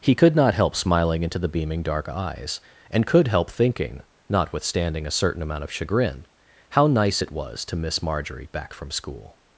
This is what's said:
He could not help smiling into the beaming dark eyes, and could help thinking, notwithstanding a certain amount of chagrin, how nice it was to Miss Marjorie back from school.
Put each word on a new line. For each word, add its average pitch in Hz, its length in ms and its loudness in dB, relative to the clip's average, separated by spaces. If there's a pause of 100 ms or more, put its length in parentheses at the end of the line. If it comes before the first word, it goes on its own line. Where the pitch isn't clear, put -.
He 131 140 4
could 165 200 6
not 131 200 4
help 90 200 2
smiling 85 460 2
into 85 160 -4
the 85 100 -2
beaming 80 360 -4
dark 76 260 -4
eyes, - 500 -8 (300)
and 113 160 2
could 165 220 4
help 92 240 2
thinking, 80 500 -2 (260)
notwithstanding 80 800 -2
a 73 60 -6
certain 87 320 0
amount 76 200 -6
of - 80 -12
chagrin, 82 540 -2 (460)
how 147 160 6
nice 107 340 2
it - 140 -4
was 67 320 -8
to - 100 -6
Miss 80 260 -2
Marjorie 76 520 -6
back 73 200 -10
from 71 180 -12
school. - 480 -12 (180)